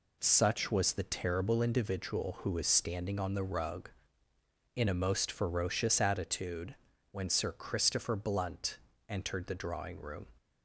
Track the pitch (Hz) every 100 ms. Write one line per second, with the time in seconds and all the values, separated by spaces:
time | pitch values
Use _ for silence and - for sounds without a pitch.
0 | _ _ - - 104 - - 101 92 -
1 | 95 - 90 90 98 117 120 120 104 92
2 | - 98 82 - 104 85 80 - - 87
3 | 90 101 95 98 95 87 80 87 - -
4 | _ _ _ _ _ _ _ - 107 90
5 | 92 98 - - 92 87 90 - 113 -
6 | 101 95 82 - 90 85 101 - _ _
7 | _ 101 95 - 92 - - 107 - 117
8 | - 107 104 101 90 - - - - _
9 | - 101 - 95 90 90 87 82 82 87
10 | 76 76 - - _ _